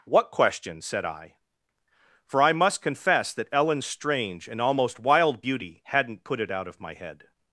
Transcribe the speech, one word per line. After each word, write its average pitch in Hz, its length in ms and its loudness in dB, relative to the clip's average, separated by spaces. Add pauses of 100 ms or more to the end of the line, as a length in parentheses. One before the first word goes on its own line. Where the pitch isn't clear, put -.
"What 190 260 2
question?" 95 500 0
said 98 240 -6
I. 80 320 -10 (880)
For 135 160 2
I 156 120 6
must 180 280 2
confess 147 520 0
that - 180 -6
Ellen's 147 340 0
strange 123 600 -4
and 117 140 -8
almost 127 380 0
wild 143 440 2
beauty 120 460 -6
hadn't 120 380 -2
put 123 160 -4
it 98 100 -4
out 95 160 -6
of 87 120 -16
my 82 160 -12
head. 76 300 -14 (280)